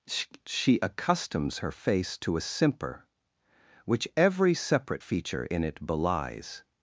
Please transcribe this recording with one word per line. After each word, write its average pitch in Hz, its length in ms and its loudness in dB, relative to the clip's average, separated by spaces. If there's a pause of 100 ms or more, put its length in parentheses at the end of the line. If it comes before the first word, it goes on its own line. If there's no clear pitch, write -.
(440)
She - 360 2
accustoms - 760 -2
her 78 120 -4
face - 480 0
to 85 180 0
a 78 40 0
simper, - 640 -2 (800)
which 117 220 0 (100)
every 185 360 4
separate - 500 -2
feature - 440 -4
in 85 200 0
it 76 200 -6
belies. 78 800 -2 (200)